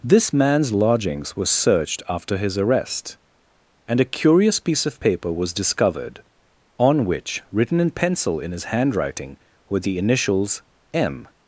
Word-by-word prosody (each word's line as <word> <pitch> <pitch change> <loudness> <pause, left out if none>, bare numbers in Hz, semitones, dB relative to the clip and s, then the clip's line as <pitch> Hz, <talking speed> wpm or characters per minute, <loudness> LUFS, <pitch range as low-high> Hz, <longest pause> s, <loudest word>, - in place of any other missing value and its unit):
This 210 -2 +5
man's 140 -1 +3
lodgings 100 -9 0
were - - -4
searched - - +2
after 90 +3 -4
his 100 0 -3
arrest, 115 +7 -1 0.7
and 120 +3 0
a 130 - +5
curious 175 +10 +4
piece 155 -4 +1
of 150 - -6
paper 85 -1 -1
was 85 +1 -3
discovered, 100 +1 -1 0.6
on 135 +1 +4
which, 90 - -4
written 120 +11 +1
in 170 -1 +2
pencil 175 - -1
in 85 - -8
his 85 -1 -7
handwriting, 115 - -3 0.3
were 100 - -1
the 95 0 -4
initials 100 -2 0 0.3
"M. 65 -3 -3
110 Hz, 145 wpm, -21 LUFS, 90-140 Hz, 0.7 s, This